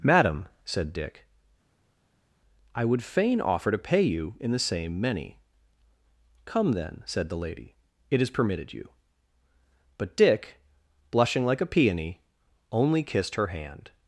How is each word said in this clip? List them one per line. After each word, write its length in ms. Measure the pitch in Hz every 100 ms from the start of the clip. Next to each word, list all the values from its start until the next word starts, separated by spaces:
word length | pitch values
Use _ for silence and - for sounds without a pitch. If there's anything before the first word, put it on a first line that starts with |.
"Madam," 440 | 135 175 104 73 - _
said 280 | - - 78
Dick, 340 | 85 73 - _ _ _ _ _ _ _ _ _ _ _ _ _ _ _
"I 100 | 120
would 180 | 117 123
fain 380 | - - 220 240
offer 300 | - 92 107
to 80 | 104
pay 240 | - 185
you 320 | 165 82 80 117
in 120 | 117
the 80 | 123
same 400 | - 87 82 87
many." 400 | 123 95 50 - _ _ _ _ _ _ _ _ _ _ -
"Come, 280 | - 202
then," 300 | 98 78 - -
said 240 | - 80
the 80 | 85
lady, 380 | 82 - - _ _ _ _
"it 120 | 131
is 80 | 127
permitted 440 | - 113 90 67
you." 160 | 53 - _ _ _ _ _ _ _ _ _ _ -
But 200 | 95 -
Dick, 420 | 202 110 - - _ _ _ _ _
blushing 360 | 117 120 135 123
like 160 | 131
a 40 | 175
peony, 560 | 180 120 87 80 87 _ _ _ _ _
only 300 | 113 143 160
kissed 320 | 147 101 92 -
her 120 | 98
hand. 440 | 82 76 73 - _